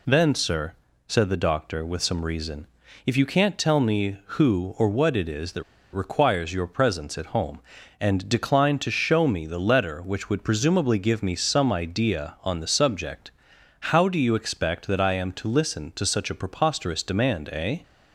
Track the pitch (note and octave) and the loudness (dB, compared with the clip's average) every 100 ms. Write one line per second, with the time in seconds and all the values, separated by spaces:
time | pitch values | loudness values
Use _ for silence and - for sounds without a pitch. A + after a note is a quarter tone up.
0 | - C#3+ E3 B2 - D#2+ D#2 - _ _ | 4 4 4 2 -2 -2 -4 -10 _ _
1 | _ - G2 F#2 F2+ D#2 - D#2+ E2 F2 | _ 2 2 2 2 0 -4 -6 -4 -4
2 | - F2 E2 D#2+ D#2+ D2+ - _ - - | -2 -2 -2 -4 -6 -10 -14 _ -20 -6
3 | - B2+ C3+ F3 G3+ - D#3+ D3+ A#2 G#2 | -2 2 2 4 2 0 2 2 2 2
4 | G2+ G2+ - - D3 F#2 F#2 - A2 G#2+ | -2 -6 -10 2 4 4 -2 0 0 2
5 | D#3+ A2+ D#2+ D2+ E2+ - - _ _ F#2+ | 0 0 -2 -6 -6 -8 -12 _ _ -8
6 | F#2+ - C#3+ F#2 E2 F#2 F2 - C3 F2 | -2 2 4 2 -2 -4 -4 0 0 0
7 | D2 - D#2 A2+ F#2 - - - - _ | -8 -10 -4 -4 -4 -8 -18 -20 -20 _
8 | G#2 F#2+ G2+ A2+ - C#3 C#3+ C#3+ - - | 0 0 0 -2 2 4 4 0 -2 -4
9 | - D#3+ D#3+ F2+ D#2 F2 G2 B2+ F2 D2+ | 0 2 2 0 -4 -2 2 2 2 -8
10 | F#2 G2 - G2+ - G#2+ D3 F#3 C3 A2 | -6 -6 -2 -4 0 2 4 2 2 2
11 | G#2 A2+ G2 F2 - D3 C3+ F2+ E2+ F2 | 2 0 -2 -2 0 2 2 0 -2 0
12 | A2+ E2 D2 - F#2+ E2+ D#2+ - D3 F#2 | 0 0 -6 -8 -4 -4 -2 0 0 0
13 | D2+ C#2+ - _ _ - _ _ - D#3+ | -8 -10 -18 _ _ -20 _ _ 0 2
14 | F#3+ F3+ A#2+ A2 - - E2 E2+ - F#2 | 2 2 2 0 -2 -4 -2 -2 -2 0
15 | F#2+ F#2 F#2 - G#2+ C3 D#3 - D2+ - | 2 0 -4 -4 -2 0 0 -6 -10 -4
16 | G2 G#2 - - F#2+ - D#3 - F2+ D#2+ | -2 -2 -4 -8 -8 0 -2 0 -4 -6
17 | - G2 C3 F2+ D2 D2+ F2 E3 - _ | -2 0 0 -2 -6 -6 -4 -4 -10 _
18 | _ | _